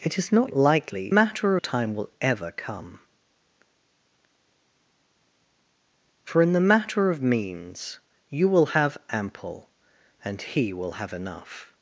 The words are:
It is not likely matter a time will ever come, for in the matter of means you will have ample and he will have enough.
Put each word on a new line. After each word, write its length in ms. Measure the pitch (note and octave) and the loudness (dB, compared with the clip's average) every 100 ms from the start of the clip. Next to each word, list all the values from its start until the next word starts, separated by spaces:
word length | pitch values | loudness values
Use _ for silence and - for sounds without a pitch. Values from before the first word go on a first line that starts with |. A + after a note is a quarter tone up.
It 160 | D#3+ - | -2 -4
is 140 | - | 2
not 260 | G#3+ C4 C#3 | 2 2 4
likely 540 | C#3+ D#3 - G2 F#2+ | 4 4 0 -8 2
matter 420 | G3 A3 - G3+ | 2 2 0 0
a 80 | F#3 | 0
time 320 | - B2 A2+ | -2 -2 -2
will 160 | G#2+ G#2 _ | -4 -8 _
ever 300 | C3+ A2+ E2+ | -2 -2 -4
come, 480 | - - G2+ E2+ - _ _ _ _ _ _ _ _ _ _ _ _ _ _ _ _ _ _ _ _ _ _ _ _ _ _ _ _ _ _ _ _ | -10 -10 -10 -12 -18 _ _ _ _ _ _ _ _ _ _ _ _ _ _ _ _ _ _ _ _ _ _ _ _ _ _ _ _ _ _ _ _
for 200 | - E3 | 0 4
in 100 | E3 | 4
the 140 | F3 F#3 | 4 6
matter 420 | A3 G#3+ - G3 | 4 4 0 0
of 140 | D#3 | 2
means 760 | B2+ A#2 G2 F2 F2 F2+ - - _ _ _ | 2 2 -2 -8 -14 -14 -16 -16 _ _ _
you 180 | C#3 F#3+ | 0 4
will 300 | F#3 D3 | 4 4
have 220 | D#3+ C#3+ - - | 2 2 -2 -6
ample 580 | A2 G2+ - F#2 E2+ - _ _ _ _ _ | -4 -4 -8 -12 -12 -16 _ _ _ _ _
and 160 | G#2 G2 | -8 -8
he 320 | - D#3 A2 | -4 -2 -2
will 200 | F2+ F2+ | -4 -8
have 200 | E2 G2+ | -6 -8
enough. 560 | F2+ F#2 E2+ D#2+ - - _ | -8 -8 -10 -14 -18 -20 _